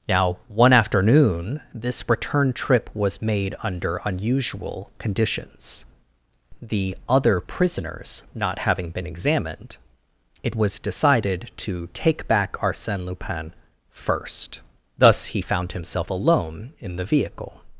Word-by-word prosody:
Now, 90 -1 +1
one 120 +3 +5
afternoon, 110 - +3
this 125 +1 +2
return 135 +3 0
trip 125 0 0
was 100 -2 -1
made 105 -2 -3
under 90 -4 -4
unusual 105 -1 -4
conditions. 110 0 -2 0.8
The 100 -5 -5
other 125 -8 +2
prisoners 95 - +1
not - - -4
having 85 -2 -2
been 85 +1 -8
examined, 85 0 -2 0.7
it - - -4
was 100 -3 +2
decided 115 - +3
to 90 -4 -5
take 160 -1 -1
back 100 -4 0
Arsène 95 -3 +1
Lupin 90 -3 -8 0.4
first, - - 0 0.4
thus - - +9
he - - -4
found 90 0 -4
himself 85 0 0
alone 105 - -1
in 90 -6 -10
the 90 - -5
vehicle. 130 +3 -4
100 Hz, 120 wpm, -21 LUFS, 90-120 Hz, 0.8 s, thus